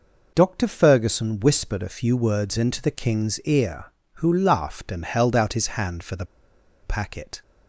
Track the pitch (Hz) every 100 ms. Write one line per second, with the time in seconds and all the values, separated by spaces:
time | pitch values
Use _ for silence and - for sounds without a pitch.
0 | _ _ _ - 185 - 233 - 156 131
1 | 110 - 110 107 123 - - 95 95 -
2 | 117 123 113 104 101 113 117 - 156 -
3 | 123 110 110 - - 147 104 76 - _
4 | _ - 165 175 190 117 73 - - 90
5 | 82 120 123 120 110 117 - - 95 85
6 | - 90 92 _ _ _ _ _ - 104
7 | 101 - - - _ _